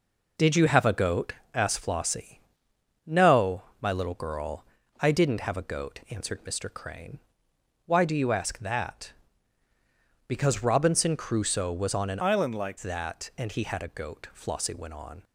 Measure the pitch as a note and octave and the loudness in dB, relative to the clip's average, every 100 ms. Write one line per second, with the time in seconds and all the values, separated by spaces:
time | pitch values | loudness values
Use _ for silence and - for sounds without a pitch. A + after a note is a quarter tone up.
0 | _ _ _ - D#3+ D#3 D#3 C#3+ A2+ G2 | _ _ _ 2 4 6 6 6 4 2
1 | F2+ F2+ - - _ B2 G#2 - - E2+ | 2 2 -2 -10 _ 0 0 0 -4 -2
2 | - - - - _ _ _ _ _ _ | -2 -6 -8 -20 _ _ _ _ _ _
3 | - E3 F3+ C3 F#2+ F#2 - _ G#2 F#2 | -2 6 8 8 4 -2 -10 _ -2 0
4 | F2 F2 D#2+ D2+ D2+ D2+ _ _ _ _ | -2 -4 -6 -6 -6 -8 _ _ _ _
5 | D3 D3+ D#3+ G#2+ - F#2 F#2 D2 C#2+ - | 2 4 2 2 -4 -6 -6 -6 -8 -12
6 | - A2+ - G#2 - - G#2 - - E2 | -12 -10 -8 -8 -8 -8 -8 -12 -14 -14
7 | E2+ C#3+ _ _ _ _ _ _ - E3+ | -16 -16 _ _ _ _ _ _ 0 2
8 | E3+ D3+ B2+ G#2 - - G2 A#2+ F2 - | 4 2 2 0 -2 -8 -4 -4 -4 -10
9 | - - _ _ _ _ _ _ _ _ | -20 -20 _ _ _ _ _ _ _ _
10 | _ _ - B2+ C#3+ A2+ A#2 B2 E3 E3 | _ _ -8 0 2 2 0 2 2 2
11 | E3 D#3 - A2+ G2+ - F2+ F2 G2 G2+ | 0 -2 -2 -2 0 -2 -2 -2 -2 -2
12 | G2 F#2+ F#3 G#3 C#3+ A2 G2 F#2+ F#2+ E2+ | -2 -2 0 0 0 -4 -6 -8 -8 -6
13 | E2 - - - A#2 - G#2+ F#2 E2 - | -6 -8 -14 -8 -6 -6 -4 -6 -8 -10
14 | D2+ - - - - D#2+ - E2+ E2 D2+ | -12 -12 -18 -10 -6 -4 -6 -8 -12 -12
15 | D2 D#2+ _ | -14 -16 _